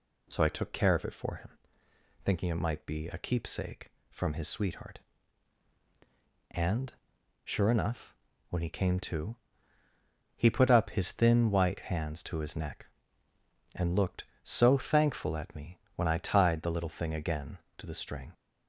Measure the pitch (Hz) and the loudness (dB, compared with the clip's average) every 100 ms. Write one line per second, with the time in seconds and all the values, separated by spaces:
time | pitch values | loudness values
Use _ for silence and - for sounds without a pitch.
0 | _ _ _ - 78 - 104 - 98 85 | _ _ _ 0 0 0 -8 0 2 2
1 | - - - 87 - _ _ _ _ _ | 0 -6 -8 -8 -14 _ _ _ _ _
2 | _ _ - 92 90 82 85 78 - 78 | _ _ -2 0 0 0 0 -2 -4 -6
3 | 78 - - 123 - - 90 - - _ | -6 -8 -4 -4 -2 -4 -4 -10 -18 _
4 | _ - 82 76 76 - 101 - - - | _ -4 -4 -2 -2 0 -2 -4 -14 -16
5 | _ _ _ _ _ _ _ _ _ _ | _ _ _ _ _ _ _ _ _ _
6 | _ _ _ _ _ - 85 113 131 - | _ _ _ _ _ -2 0 0 -4 -12
7 | _ _ _ _ - - 104 117 87 120 | _ _ _ _ -8 2 4 4 0 -4
8 | - _ _ _ _ 85 82 - 92 90 | -12 _ _ _ _ -4 -4 0 0 0
9 | - 80 80 117 _ _ _ _ _ _ | -2 -4 -4 -10 _ _ _ _ _ _
10 | _ _ _ _ 117 - 127 120 - - | _ _ _ _ 2 4 6 6 4 -2
11 | 87 - 117 117 113 98 92 - - 85 | -2 2 4 6 4 4 2 0 -4 -2
12 | 78 78 - 80 76 78 76 - - _ | -2 -6 -6 -4 -4 -4 -6 -8 -20 _
13 | _ _ _ _ _ _ _ - 87 90 | _ _ _ _ _ _ _ -2 0 2
14 | 95 - - _ - - 123 135 - 151 | 0 -4 -20 _ -4 4 4 4 2 2
15 | 151 - - 80 76 76 73 - _ - | 2 0 -4 -4 -6 -10 -12 -14 _ -2
16 | 85 82 - 104 90 82 85 82 80 - | 0 0 2 4 4 2 -2 -2 -4 -4
17 | 82 78 78 78 69 80 _ - 85 80 | -4 -2 -2 -4 -6 -12 _ -14 -10 -8
18 | - 69 67 - _ _ | -8 -8 -10 -18 _ _